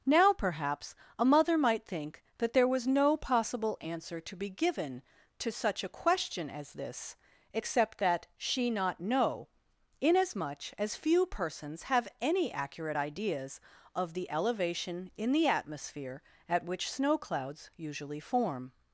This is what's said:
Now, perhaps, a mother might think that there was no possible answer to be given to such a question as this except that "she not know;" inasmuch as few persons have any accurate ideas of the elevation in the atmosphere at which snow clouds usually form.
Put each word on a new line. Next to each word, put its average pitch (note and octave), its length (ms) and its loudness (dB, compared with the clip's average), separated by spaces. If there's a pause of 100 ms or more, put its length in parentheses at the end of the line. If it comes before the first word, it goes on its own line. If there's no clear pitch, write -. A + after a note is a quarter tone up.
Now, F4 280 8
perhaps, D3+ 600 -2 (240)
a A#3+ 60 4
mother D#4 340 6
might A#3 260 2
think D#3 380 -8 (160)
that A#3 140 -2
there B3+ 140 6
was B3+ 200 0
no C#4 280 4
possible A3+ 680 0
answer E3 380 -6
to D#3+ 160 -12
be G3 140 -6
given F#3+ 540 -4 (340)
to - 140 -4
such - 320 -2
a F#3+ 60 -8
question E4 600 0
as D3 240 -10
this C3+ 420 -10 (380)
except A3 460 0
that F3 260 2 (100)
"she A#3+ 360 -2
not F#3+ 280 0
know;" F#3 480 0 (540)
inasmuch C4 760 0
as G#3+ 200 -4
few F4 320 2
persons D#3+ 560 -6
have A#3+ 240 0 (120)
any E4 320 0
accurate D3+ 460 -6
ideas D3 640 -4 (340)
of E3+ 200 -4
the F3+ 180 -6
elevation F3+ 840 -2
in A#3 160 0
the D#4 160 4
atmosphere C#3+ 720 -4 (260)
at F3 160 0
which F3+ 260 -4
snow D4 280 0
clouds D3 580 -6
usually D3 460 -8
form. C#3+ 500 -2 (220)